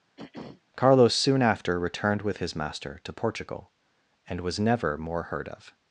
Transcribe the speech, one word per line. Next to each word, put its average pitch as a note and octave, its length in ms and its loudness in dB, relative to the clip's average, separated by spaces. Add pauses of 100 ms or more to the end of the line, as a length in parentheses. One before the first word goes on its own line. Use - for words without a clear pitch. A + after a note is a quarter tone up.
(760)
Carlos B2+ 380 8
soon C3+ 280 2
after F#2 360 2
returned G2+ 440 0
with G#2 160 -4
his F2 180 -6
master D2+ 480 -8
to F#2+ 80 -12
Portugal, - 580 -8 (580)
and F2+ 120 -6
was F2 180 -4
never G#2 380 2
more E2 280 -6
heard D2 260 -8
of. - 240 -18 (160)